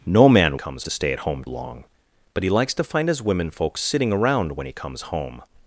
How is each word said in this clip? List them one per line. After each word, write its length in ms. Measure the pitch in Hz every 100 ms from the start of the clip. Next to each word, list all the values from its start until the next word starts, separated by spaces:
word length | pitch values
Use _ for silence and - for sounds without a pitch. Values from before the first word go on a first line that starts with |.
No 220 | - 101 135
man 300 | 113 80
comes 300 | 69 - 67
to 80 | 78
stay 220 | - 73
at 80 | 65
home 260 | 80 69
long, 400 | 64 62 62 62 - _ _ _ _
but 80 | -
he 80 | 92
likes 240 | 101 131
to 100 | -
find 240 | 160 160 165
his 140 | 147
women 280 | 107 92 82
folks 300 | - 80 -
sitting 320 | - 147 123
around 440 | 101 120 135 82 69
when 100 | 67
he 60 |
comes 300 | - 71 64
home. 400 | - 80 67 62 - -